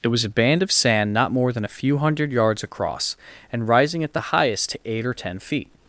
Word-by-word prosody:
It 115 - +1
was 115 -1 +1
a - - -4
band 125 - +3
of 190 - -4
sand 105 -4 +4
not 115 - +2
more 125 0 +1
than 115 -3 -5
a 100 - -4
few 140 +6 -1
hundred 150 -1 0
yards 110 -3 +1
across, - - -4 0.4
and 115 -2 -4
rising 145 +8 +3
at 150 -1 -6
the - - -5
highest - - +2
to - - -6
eight 115 +1 -4
or 125 - -2
ten 90 -5 -9
feet. - - -6
120 Hz, 245 wpm, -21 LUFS, 110-145 Hz, 0.4 s, sand